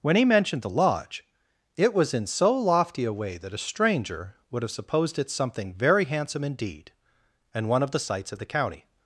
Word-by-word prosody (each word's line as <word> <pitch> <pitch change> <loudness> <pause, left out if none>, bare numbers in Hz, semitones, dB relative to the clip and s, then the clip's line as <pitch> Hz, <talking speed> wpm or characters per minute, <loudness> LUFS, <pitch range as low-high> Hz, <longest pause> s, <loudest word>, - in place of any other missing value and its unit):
When 155 +3 +3
he 240 +4 +7
mentioned 205 - +4
the 100 - -5
Lodge, 90 - +1 0.5
it 235 - +4
was 165 -8 +2
in 115 -5 -2
so 190 - +4
lofty 175 - +2
a 110 - -2
way 100 -4 -6
that 95 +4 -13
a - - -7
stranger 110 - -1
would 120 -2 -5
have 115 - -4
supposed 160 0 -2
it 140 -2 -2
something 115 -9 -4
very 190 - +4
handsome 150 -1 -4
indeed, 110 - -7 0.6
and 110 0 -3
one 130 +3 +3
of 140 - -2
the - - 0
sights 95 0 -5
of - - -10
the - - -8
county. - - -3
135 Hz, 205 wpm, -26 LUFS, 105-170 Hz, 0.6 s, he